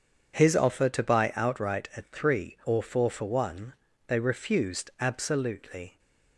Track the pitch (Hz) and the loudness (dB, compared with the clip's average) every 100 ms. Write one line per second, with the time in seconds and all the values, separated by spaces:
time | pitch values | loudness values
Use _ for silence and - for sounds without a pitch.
0 | _ _ _ - 156 165 131 - 135 - | _ _ _ 4 6 6 2 2 0 0
1 | 117 117 110 - 117 127 104 98 - - | 2 4 4 0 -2 -2 -4 -4 -6 -14
2 | - - 151 123 85 - - 113 - 127 | -14 -2 0 0 -4 -8 -2 -2 0 0
3 | 120 - 101 127 107 85 113 - _ _ | 0 0 -2 -2 -2 -6 -14 -16 _ _
4 | - 120 123 123 - 208 98 90 - - | -4 0 0 -4 0 0 0 -4 -10 -4
5 | 127 123 - 143 123 101 - 92 87 _ | -4 -4 -4 -2 -2 -6 -12 -14 -14 _
6 | _ _ _ | _ _ _